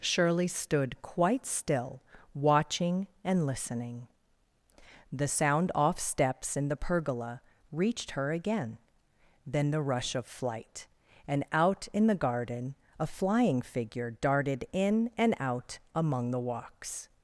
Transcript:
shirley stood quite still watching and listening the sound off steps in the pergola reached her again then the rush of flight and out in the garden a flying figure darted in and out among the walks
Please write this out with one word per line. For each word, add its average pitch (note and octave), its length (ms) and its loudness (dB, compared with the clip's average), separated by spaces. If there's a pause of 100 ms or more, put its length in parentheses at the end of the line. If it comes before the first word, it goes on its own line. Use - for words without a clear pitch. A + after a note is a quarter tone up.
shirley E3+ 460 2
stood C#3 540 -2
quite F#3+ 440 0
still - 560 -2 (320)
watching D#3 720 2 (160)
and F3+ 220 2
listening A#2+ 640 -6 (1040)
the C3+ 140 0
sound D3+ 480 2
off D3+ 240 2
steps - 580 0
in C#3+ 100 0
the D3 80 0
pergola C3 680 -4 (300)
reached F#3+ 400 -2
her C#3 200 -2
again E3 460 -2 (680)
then C#3+ 240 0
the D3+ 120 0
rush C3 340 -2
of B2 100 -4
flight - 600 -8 (400)
and C#3+ 240 0
out E3+ 400 2
in G#3+ 140 4
the G#3+ 100 4
garden A#2+ 600 -2 (220)
a D#3 80 0
flying F#3+ 560 2
figure A#2+ 480 -4
darted C#3 600 0
in G#3+ 460 2
and A#3 220 4
out B2 400 -4 (140)
among C3 380 0
the B2 80 0
walks - 680 -8 (140)